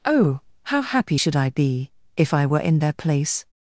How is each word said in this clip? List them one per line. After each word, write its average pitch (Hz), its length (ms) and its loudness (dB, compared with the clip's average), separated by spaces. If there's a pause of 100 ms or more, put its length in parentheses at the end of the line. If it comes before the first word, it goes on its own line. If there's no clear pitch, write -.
Oh, 208 360 2 (240)
how 285 180 -2
happy 254 380 -2
should 143 200 0
I 135 140 0
be, 131 420 -2 (260)
if 156 180 2
I 143 100 2
were 147 160 0
in 160 200 2
their 151 120 0
place!" 147 540 -2 (180)